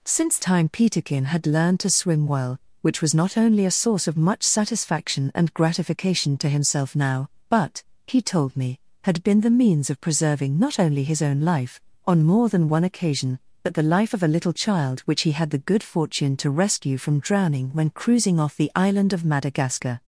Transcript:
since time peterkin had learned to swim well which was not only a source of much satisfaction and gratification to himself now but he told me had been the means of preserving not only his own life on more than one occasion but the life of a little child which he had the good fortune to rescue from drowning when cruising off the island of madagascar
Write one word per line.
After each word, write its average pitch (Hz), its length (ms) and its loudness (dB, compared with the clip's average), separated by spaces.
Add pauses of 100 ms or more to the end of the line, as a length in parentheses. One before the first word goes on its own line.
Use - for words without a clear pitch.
since - 360 0
time 175 260 2
peterkin 151 580 0
had 160 200 -2
learned 165 340 2
to 196 100 -2
swim 156 360 0
well 131 320 -2 (240)
which 160 180 0
was 160 140 0
not 170 240 2
only 220 260 4
a 185 60 2
source 208 360 -2
of 160 100 -2
much 165 260 0
satisfaction 160 920 -2
and 170 200 0
gratification 165 840 0
to 147 120 -2
himself 143 440 -2
now 135 360 -2 (180)
but 208 340 0 (240)
he 262 140 0
told 147 360 -2
me 127 220 -4 (240)
had 170 220 -2
been 208 160 4
the 233 100 2
means 220 380 4
of 143 120 -4
preserving 147 580 0
not 277 200 0
only 147 260 2
his 151 180 -2
own 143 180 0
life 151 400 -2 (260)
on 165 200 4
more 214 240 4
than 170 180 2
one 160 160 2
occasion 135 540 -4 (240)
but 180 100 -4
the 165 100 0
life 175 300 2
of 190 100 -4
a 165 60 2
little 165 240 0
child 147 480 -2
which 151 220 -2
he 160 100 0
had 151 180 -2
the 147 80 -2
good 196 240 0
fortune 147 540 -2
to 147 140 -2
rescue 143 480 -2
from 147 220 0
drowning 147 520 -2
when 156 180 0
cruising 214 480 0
off 151 200 -2
the 151 180 0
island 196 380 0
of 170 100 -4
madagascar 139 760 -2 (180)